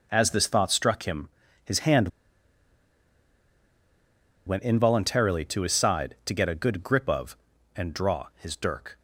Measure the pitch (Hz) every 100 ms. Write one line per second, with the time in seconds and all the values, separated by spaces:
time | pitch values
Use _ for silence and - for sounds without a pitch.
0 | _ 110 117 107 - 110 95 - 120 104
1 | - 78 73 _ _ _ - 101 156 143
2 | 92 _ _ _ _ _ _ _ _ _
3 | _ _ _ _ _ _ _ _ _ _
4 | _ _ _ _ - 95 120 113 117 117
5 | 95 123 107 85 78 101 90 - 110 85
6 | 69 - - 104 90 82 123 90 - 131
7 | - 69 65 - _ _ _ - 87 80
8 | 95 80 - _ 82 - 95 67 - -